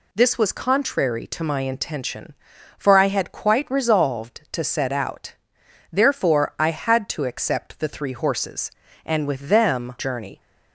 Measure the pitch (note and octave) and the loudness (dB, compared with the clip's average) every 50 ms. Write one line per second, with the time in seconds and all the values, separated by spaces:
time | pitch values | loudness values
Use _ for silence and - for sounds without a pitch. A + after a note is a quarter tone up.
0 | _ _ _ G3 A#3+ B3 - - A3 F#3+ - - - B3+ C4 C#4 C4+ - - E3 | _ _ _ 2 4 4 4 0 0 0 0 -4 -2 0 0 0 0 -2 0 0
1 | C#3 B2 A#2 A#2 A#2+ - - - E3 D#3 C#3+ C3+ C3+ C3+ C3 C3+ - - D#3+ C#3 | 0 0 0 -4 -6 -8 -6 -4 -2 -2 -2 -2 -2 -4 -4 -6 -8 -8 -8 -8
2 | B2+ - - A#2 - - C#3+ _ _ _ - - - - - _ - G3+ G3 F#3+ | -6 -8 -10 -10 -14 -14 -20 _ _ _ -20 -20 -20 -20 -20 _ 4 6 6 6
3 | G3 G3 G3 G3+ F3+ - - - - G#3 G#3+ C4 D4 _ B3+ C#4 B3 A#3 A3 F#3+ | 6 4 2 -2 -2 -2 -8 -2 0 2 2 2 0 _ -2 0 4 4 4 4
4 | D#3 C3+ B2 A2 A2+ A#2+ _ - - _ - - D#3+ - - E3 C#3 B2+ C3+ C#3+ | 4 2 0 -4 -6 -10 _ -20 -16 _ -8 -6 -6 -4 -2 -2 -2 -2 -2 -2
5 | C3 - - - - - - _ _ _ _ _ _ _ _ _ _ _ - F#3 | -4 -4 -6 -10 -16 -18 -18 _ _ _ _ _ _ _ _ _ _ _ 0 4
6 | A3 C4+ C#4 - - E3+ D#3 D3 D3 - _ - D#3 D#3+ D#3 - - A3+ A3+ A#3 | 4 4 2 2 2 2 4 4 2 0 _ -2 -2 -2 -2 -4 2 2 2 2
7 | G3+ - - - C#3+ B2+ - - - - C#3+ B2 _ _ - _ D#3+ C#3+ - - | 2 -4 -6 -4 -4 -4 -4 -6 -4 -2 -2 -2 _ _ -8 _ -6 -6 -4 -6
8 | D3 C3 B2 - D#3 D3 B2 - - - - - - - _ _ _ _ - - | -6 -6 -4 -2 0 0 0 0 -4 -6 -6 -8 -10 -10 _ _ _ _ -20 -18
9 | _ - D#3+ D#3 D3 C#3 C#3 C3 C#3 C#3+ F#3+ A3+ A#3 F3 C3+ B2 B2 B2 B2 - | _ -4 -2 -2 -2 -2 -4 -6 0 2 4 4 4 4 0 -2 -4 -8 -10 -6
10 | - C3+ B2+ A#2+ G#2+ G2 A#2 _ _ _ _ _ _ _ | -4 -4 -4 -4 -6 -10 -14 _ _ _ _ _ _ _